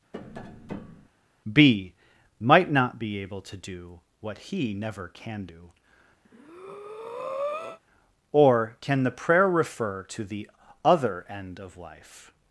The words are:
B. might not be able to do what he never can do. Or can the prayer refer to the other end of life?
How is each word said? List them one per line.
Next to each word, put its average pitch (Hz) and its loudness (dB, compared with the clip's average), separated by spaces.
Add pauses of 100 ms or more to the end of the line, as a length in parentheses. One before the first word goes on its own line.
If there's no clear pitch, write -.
(1500)
B. 107 6 (440)
might 156 6
not 127 0
be 107 -4
able 98 -8
to - -14
do 87 -14 (200)
what 104 -10
he 135 -4
never 101 -8
can 104 -10
do. 85 -18 (2500)
Or 120 4
can 135 0
the 123 0
prayer 185 2
refer 110 -2
to - -10
the 101 -8 (340)
other 127 4
end 95 -12
of 95 -16
life? 80 -20 (180)